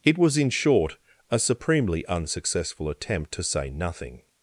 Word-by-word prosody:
It 155 +2 +6
was 165 -4 +5
in 145 -3 +4
short 120 - +3 0.3
a 120 - +2
supremely 120 - +1
unsuccessful 80 -2 -2
attempt 75 0 -5
to - - -5
say 70 -3 -1
nothing. 70 -5 -8
90 Hz, 150 wpm, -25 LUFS, -, 0.3 s, It